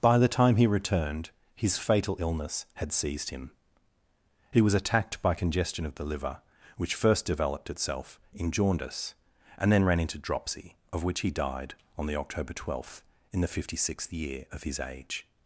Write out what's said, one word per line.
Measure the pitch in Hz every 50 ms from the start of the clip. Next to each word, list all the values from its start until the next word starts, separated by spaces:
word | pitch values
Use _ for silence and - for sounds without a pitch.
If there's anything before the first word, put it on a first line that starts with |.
By | - 117 120
the | 123 123
time | 120 - - 123 127 117
he | 104 120
returned, | 107 101 98 - - 98 87 78 73 76 80 82 - _ _ _ _ _
his | - 110 101 -
fatal | - - - 110 104 95 - 95 -
illness | 85 82 82 78 76 69 - - - _ _
had | - 78 76 -
seized | - - 76 71 71 - -
him. | 67 65 65 67 _ _ _ _ _ _ _ _ _ _ _ _ _ _ _ _ _ _ _ _ -
He | 120
was | 110 104 98
attacked | 98 98 - - 113 101 - - -
by | - 90 85
congestion | - 90 85 78 90 85 - - - 80
of | 76 69
the | - 73
liver, | 76 76 71 69 67 65 - _ _ _ _ - - _
which | - 87 - -
first | - - 110 107 - -
developed | - 80 73 78 69 71 71 - -
itself | - - - - 69 65 65 - - _ _ _
in | - - 85 85
jaundice, | 76 - 101 98 92 80 69 - - - - - - _ _ _ _ _ _ - -
and | - - 101
then | 107 101 95
ran | 92 87 85
into | 82 78 - 76
dropsy, | - - 73 - - - - - - 87 _ _ _ _ -
of | 87 82
which | 90 87 -
he | - 95
died | 71 - 71 67 67 65 65 64 - _ _ _ _
on | - 76
the | 76 73
October | 73 71 _ - 76 71 - -
twelfth, | - - - 69 62 - - - - _ _ _ _ _ _
in | - 92
the | 87
fifty | 82 - - 78 - 82
sixth | - - - - - - - -
year | 80 78 69 67 65 65 _
of | - - -
his | 78 67 69
age. | 65 65 65 65 65 _ - - - _ _ _ _